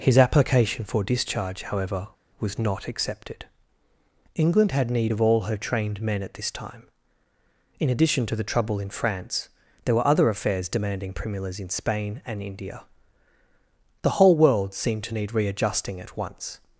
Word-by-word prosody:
His 130 -1 +4
application 130 -4 +5
for 105 +1 -1
discharge, 95 -4 -2
however, 95 -1 -4 0.3
was 105 0 -4
not 105 -4 -2
accepted. - - -5 0.9
England 175 +6 +4
had 130 -3 +1
need 115 -2 +1
of 110 0 -1
all 115 0 +5
her 110 0 -3
trained 105 -1 -3
men 105 -3 -2
at 95 - -10
this - - -4
time. - - -11 0.9
In - - +1
addition 145 -1 +3
to 110 - -3
the 110 - -2
trouble 105 -1 -1
in 100 0 -6
France, 100 -3 -3 0.4
there 120 - +3
were 120 +4 +2
other 145 -5 +5
affairs 95 -3 -2
demanding 100 -3 -3
primulas 95 -2 -6
in 95 -2 -9
Spain 105 - -3
and 110 -5 -6
India. 100 -1 -9 1.2
The - - +1
whole 190 -2 +9
world 115 -12 +4
seemed 110 +1 -2
to 115 +1 -6
need 105 0 -4
readjusting 100 -2 -1
at - - -14
once. - - -7
110 Hz, 160 wpm, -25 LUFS, 100-120 Hz, 1.2 s, whole